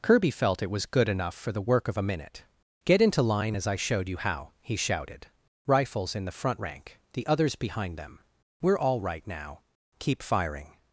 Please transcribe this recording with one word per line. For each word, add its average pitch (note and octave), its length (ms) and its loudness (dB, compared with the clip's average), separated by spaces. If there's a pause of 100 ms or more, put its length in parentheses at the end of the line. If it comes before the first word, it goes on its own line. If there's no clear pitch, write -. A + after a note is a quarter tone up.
Kirby G#3 300 6
felt G2 320 2
it F#2 80 -2
was G2+ 140 -2
good A#2+ 220 4
enough F#2 280 -2
for - 160 -6
the G2+ 100 -4
work A#2+ 260 2
of F#2+ 100 -4
a G#2 40 0
minute. G2 420 -6 (420)
"Get F#3+ 160 6
into G#3+ 200 4
line G#2+ 340 2
as G2 140 -4
I G2+ 80 0
showed F#2+ 320 -2
you F#2 100 -4
how!" D#2 440 -6
he A2 160 -6
shouted. E2+ 500 -6 (400)
"Rifles C3 480 0
in G2 100 -4
the F#2 60 -6
front B2+ 300 -4
rank, E2 420 -12 (120)
the B2 140 -6
others D3+ 300 2
behind F#2+ 420 -6
them. C#2+ 220 -16 (400)
We're F#3 180 2
all C3 220 0
right E2+ 260 -6
now! D2 340 -10 (400)
Keep - 220 -2
firing!" D2+ 540 -2 (160)